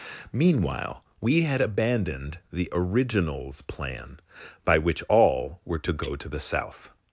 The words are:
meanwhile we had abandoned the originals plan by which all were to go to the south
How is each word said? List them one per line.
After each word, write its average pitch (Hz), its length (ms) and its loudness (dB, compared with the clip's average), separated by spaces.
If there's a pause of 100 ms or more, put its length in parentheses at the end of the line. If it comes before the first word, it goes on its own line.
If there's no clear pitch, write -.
(300)
meanwhile 117 720 0 (180)
we 156 220 4
had 139 180 0
abandoned 101 760 0 (120)
the 85 200 -2
originals 90 880 0
plan 65 580 -10 (460)
by 82 140 6
which 80 300 0
all 78 560 4
were 82 140 -2
to 85 140 -2
go 71 220 -4
to 71 140 -8
the 71 100 -6
south - 540 -4 (200)